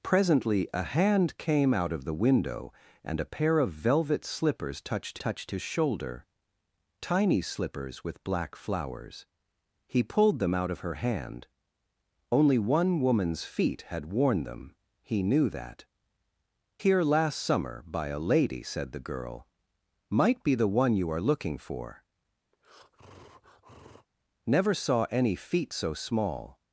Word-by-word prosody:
Presently 135 - +3
a 90 - -1
hand 185 - +2
came 145 -4 +3
out 90 -6 -1
of 75 -5 -5
the 80 - -3
window, 125 +10 +1 0.3
and 80 0 -5
a 80 - -5
pair 155 +1 +2
of 135 -10 +2
velvet 145 - +1
slippers 70 - -2
touched - - -6
touched - - -5
his 95 - -4
shoulder, 100 - -2 0.8
tiny 185 - +2
slippers 70 -5 -6
with - - -8
black 85 -4 -3
flowers. 65 -2 -7 0.6
He 125 - +2
pulled 210 - +3
them 90 - +1
out 90 0 -1
of 90 - -5
her 85 -2 -5
hand. 105 - -4 0.8
Only 145 -3 +6
one 155 - +2
woman's 100 -11 +1
feet - - -1
had 75 +4 -8
worn 120 - +2
them, - - -12 0.3
he 105 -3 -2
knew 130 +11 +3
that. - - -11 0.9
"Here 190 -3 +4
last 155 0 +3
summer - - -2
by 80 -2 -5
a 70 0 -5
lady," 65 -5 +2
said 65 -3 -6
the - - -10
girl; - - -8 0.6
"might 240 - +3
be 140 -3 +3
the 115 -3 +3
one 120 +2 +3
you 90 -4 -1
are 80 +1 -2
looking 90 - 0
for. - - -11 2.4
Never 200 +2 +4
saw 120 -8 +1
any 120 -6 +2
feet 175 - -3
so 80 - -3
small." 105 +5 -4
115 Hz, 140 wpm, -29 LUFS, -, 2.4 s, Only